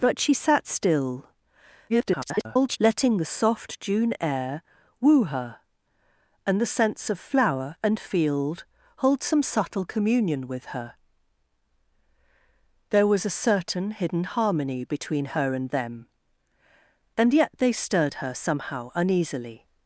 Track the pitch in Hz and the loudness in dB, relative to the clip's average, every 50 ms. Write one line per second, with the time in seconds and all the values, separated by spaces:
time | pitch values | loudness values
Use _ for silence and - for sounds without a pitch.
0 | 247 247 - - - - 277 - - - 294 - _ - - - - 185 160 147 | 2 2 0 2 2 2 2 2 4 2 2 2 _ -4 -8 -2 2 2 2 2
1 | 135 127 127 131 - _ _ _ _ _ _ _ _ - - - _ _ 226 233 | 0 -2 -6 -8 -12 _ _ _ _ _ _ _ _ -20 -20 -20 _ _ 0 0
2 | - - 180 139 - - 165 214 - - - 254 269 254 - - 208 220 214 - | 2 0 -2 -2 -2 -4 -4 -4 -4 0 0 0 0 0 0 2 2 2 2 4
3 | - 240 226 185 160 - - - 220 220 226 - - - - _ - - 196 214 | 2 2 2 2 0 -4 -2 0 0 0 0 0 -6 -16 -16 _ -6 -2 -2 0
4 | 226 233 - - - 151 139 131 127 127 139 160 _ _ _ _ _ _ _ _ | 0 -2 -2 -2 -2 -2 -2 -2 -4 -4 -6 -8 _ _ _ _ _ _ _ _
5 | 240 294 311 277 208 147 139 131 123 117 113 - _ _ _ _ _ _ _ _ | 4 6 6 6 4 2 -2 -6 -6 -6 -12 -18 _ _ _ _ _ _ _ _
6 | _ _ _ _ _ _ _ _ _ - 190 202 240 - - - 226 214 - - | _ _ _ _ _ _ _ _ _ 0 0 0 0 -2 0 0 0 0 0 -4
7 | - - 202 - - - - 269 240 180 139 131 131 139 160 _ - 208 220 214 | -6 -6 -6 -6 -6 -2 0 2 2 2 0 -2 -4 -8 -8 _ 0 0 0 0
8 | - - - 175 160 147 143 143 139 143 170 - - _ _ _ _ _ _ - | -4 -2 0 0 2 2 0 0 -2 -4 -6 -8 -12 _ _ _ _ _ _ 0
9 | - 262 285 269 - - 311 302 269 - - 226 185 - - 202 185 - - 220 | 2 2 2 2 0 0 2 2 2 2 0 -2 -2 -2 -4 -6 -6 -4 -2 -2
10 | 202 214 240 254 220 175 151 135 127 123 131 127 - - - 127 117 117 - _ | 0 2 2 2 2 0 0 -2 -4 -6 -8 -10 -10 -8 -8 -8 -8 -8 -14 _
11 | _ _ _ _ _ _ _ _ _ _ _ _ _ _ _ _ _ _ _ _ | _ _ _ _ _ _ _ _ _ _ _ _ _ _ _ _ _ _ _ _
12 | _ _ _ _ _ _ _ _ _ _ _ _ _ _ _ _ _ _ - 202 | _ _ _ _ _ _ _ _ _ _ _ _ _ _ _ _ _ _ 4 4
13 | 208 208 208 190 - 202 - - - 240 208 190 175 - - 180 190 208 214 - | 6 6 4 2 2 -2 -6 0 2 2 2 2 0 -4 -4 -4 -4 -4 -4 -2
14 | 185 160 - 170 180 185 - 240 226 214 180 151 143 135 131 127 127 _ 151 143 | -2 0 0 -2 -2 -2 -2 0 0 2 2 0 0 -2 -4 -6 -4 _ -6 -6
15 | - - 156 143 143 135 - 151 139 135 131 131 131 131 - 135 120 117 120 117 | -4 -2 -2 -2 -2 -2 -2 -2 0 0 -2 -2 -4 -2 -4 -4 -4 -4 -10 -14
16 | 117 _ _ _ _ _ _ _ _ _ _ _ _ _ _ _ _ _ _ _ | -16 _ _ _ _ _ _ _ _ _ _ _ _ _ _ _ _ _ _ _
17 | _ _ _ - 233 240 254 320 285 - _ _ 254 247 226 - - - - 175 | _ _ _ 2 4 4 6 4 2 2 _ _ 0 0 0 -2 -4 0 0 2
18 | 151 143 - - - 131 127 - - 180 151 - - - 147 127 120 123 - 175 | 2 0 -2 -6 -8 -8 -8 -4 -2 -2 -2 -2 -4 -8 -8 -8 -10 -6 -4 -2
19 | 175 185 190 180 165 - - 127 120 117 113 113 _ _ _ _ _ | 0 2 2 0 0 0 -4 -8 -8 -10 -14 -16 _ _ _ _ _